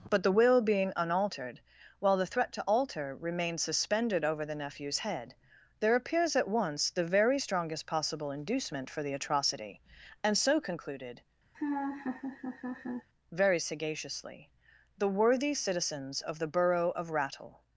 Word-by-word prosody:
But 205 -3 +3
the 195 - +5
will 245 +5 +7
being 195 -4 +2
unaltered, 170 - -1 0.4
while 195 0 +5
the 185 -1 +1
threat 245 +6 -1
to - - -5
alter 190 - 0
remains 170 -1 -2
suspended 205 +2 +1
over 155 0 0
the 150 0 -6
nephew's 145 0 -4
head, 210 -2 -5 0.5
there 220 +2 +5
appears 320 +4 +1
at 255 - +3
once 195 -9 +1
the 180 - -1
very 210 +10 +4
strongest 175 - -2
possible 155 -2 -2
inducement 150 - -4
for 155 - -5
the 140 -1 -4
atrocity, 140 -8 -1 0.4
and 210 0 +3
so 275 +9 +5
concluded, 140 - -9 2.1
very 185 -1 +4
sagaciously, 155 -2 -6 0.5
the 200 - +1
worthy 245 +8 +3
citizens 155 - -2
of 160 - -7
the 160 -1 -3
borough 175 +1 +3
of 170 -2 -6
Rattle. 145 -3 -4
175 Hz, 140 wpm, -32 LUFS, 150-210 Hz, 2.1 s, will